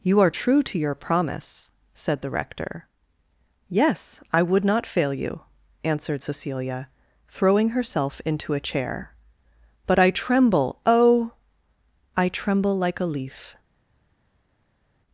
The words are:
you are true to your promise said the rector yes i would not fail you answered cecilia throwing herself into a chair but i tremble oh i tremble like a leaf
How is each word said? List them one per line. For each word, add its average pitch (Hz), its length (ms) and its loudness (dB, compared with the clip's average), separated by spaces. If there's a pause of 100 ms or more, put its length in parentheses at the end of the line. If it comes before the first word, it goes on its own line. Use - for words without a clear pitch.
you 190 160 4
are 185 120 6
true 269 340 2
to - 160 -4
your 147 160 -2
promise - 760 -4 (220)
said - 280 -4
the 139 100 -8
rector - 560 -8 (840)
yes 220 520 -2 (120)
i 165 100 2
would 185 200 2
not 208 240 0
fail 143 260 0
you - 280 -6 (420)
answered 151 400 -4
cecilia 131 680 -8 (400)
throwing 208 420 2
herself 196 560 -2
into 156 260 -2
a 143 80 -2
chair - 540 -6 (720)
but 185 120 2
i 185 120 6
tremble 214 760 2
oh 233 480 4 (800)
i 180 140 2
tremble 196 480 0
like 180 240 -2
a 180 60 -2
leaf 139 500 -10 (1600)